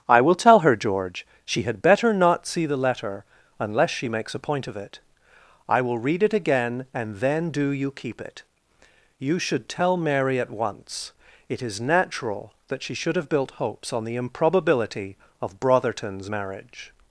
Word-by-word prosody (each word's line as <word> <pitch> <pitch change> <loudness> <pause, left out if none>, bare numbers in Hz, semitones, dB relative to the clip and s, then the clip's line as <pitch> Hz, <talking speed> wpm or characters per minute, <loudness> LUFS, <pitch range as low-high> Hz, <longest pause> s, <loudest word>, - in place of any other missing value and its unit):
"I 120 0 +9
will 175 +8 +5
tell 225 +4 +9
her, 125 - +5
George. 95 -3 -4 0.2
She - - -1
had 115 -5 -5
better 220 - +6
not 175 -3 +3
see 170 -2 -1
the 145 -3 -2
letter, 120 -6 -2 0.4
unless 115 +9 +1
she 130 - -4
makes 110 -1 -5
a - - -7
point 145 -4 -4
of 125 -4 -10
it. 100 0 -13 0.7
I - - +4
will 120 -1 -2
read 155 - -1
it 215 0 +3
again, 130 - 0
and 110 -5 -7
then 155 +6 0
do 145 -1 -1
you 140 0 -3
keep 120 -5 -11
it. - - -14 0.8
You 150 +6 -1
should 175 - -3
tell 180 +1 +1
Mary 135 -5 +1
at 120 - -3
once. 110 -3 -6 0.4
It - - -6
is 115 -4 -6
natural 170 +9 -1
that - - -7
she - - -7
should 165 -1 -2
have 180 -6 -3
built 140 -5 0
hopes - - -6
on 115 -2 -3
the 115 +1 -7
improbability 125 - 0 0.2
of 95 - -8
Brotherton's 110 -6 0
marriage." 100 -2 -9
130 Hz, 180 wpm, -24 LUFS, 115-160 Hz, 0.8 s, I